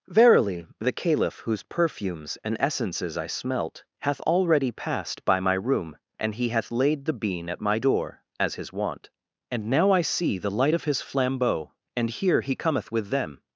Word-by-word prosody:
Verily, 100 - +6
the 125 +3 +1
Caliph 160 +3 0
whose 110 -3 -3
perfumes 95 - -2
and - - -2
essences - - -1
I - - -3
smelt, - - -3 0.2
hath 145 0 -1
already 160 -8 +3
passed - - -4
by 95 - +4
my 95 0 +2
room 95 - -1 0.2
and 110 -1 -2
he 120 +1 0
hath 115 -2 -1
laid 135 +4 +1
the 155 - +1
bean 90 - -4
at 90 - -5
my 105 +1 +1
door, 135 +4 0 0.2
as - - +1
his - - -8
wont; - - -4 0.4
and 110 -4 -3
now 160 - +4
I 185 -2 +5
see 165 - 0
the 100 +2 -2
light 130 +10 +3
of 170 - 0
his 145 -3 +1
flambeaux, 125 - 0 0.2
and 120 -2 0
here 180 +10 +2
he 135 -1 -2
cometh 160 -8 -1
with 110 -3 -2
them.' 90 - -2
120 Hz, 185 wpm, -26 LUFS, 100-145 Hz, 0.4 s, Verily